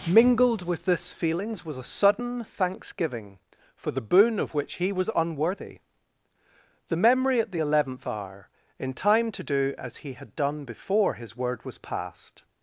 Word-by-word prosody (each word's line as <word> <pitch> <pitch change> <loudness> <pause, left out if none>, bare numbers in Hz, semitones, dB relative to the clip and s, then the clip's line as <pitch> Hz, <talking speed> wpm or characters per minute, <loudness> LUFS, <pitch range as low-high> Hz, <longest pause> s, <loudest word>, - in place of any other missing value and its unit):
Mingled 235 +2 +6
with 175 -1 -3
this 180 -1 0
feelings 185 +6 -2
was 155 -5 -7
a 130 - -8
sudden 235 - +2
thanksgiving 165 - -4 0.4
for - - -4
the - - -3
boon 200 - +5
of - - -2
which 145 -2 -2
he 185 +3 -1
was 185 +2 -1
unworthy; 165 +2 -1 1.1
the 165 - +1
memory 255 +7 +4
at 225 -2 0
the 170 -3 -2
eleventh 150 -4 0
hour, 100 -2 -6 0.3
in 130 0 -4
time 220 - +3
to - - -6
do 140 -1 0
as 125 - -8
he 140 -3 -8
had 125 - -15
done 145 0 -1
before 195 - 0
his 115 0 -11
word 125 -2 -3
was - - -8
passed. - - -8
170 Hz, 165 wpm, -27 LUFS, 135-210 Hz, 1.1 s, Mingled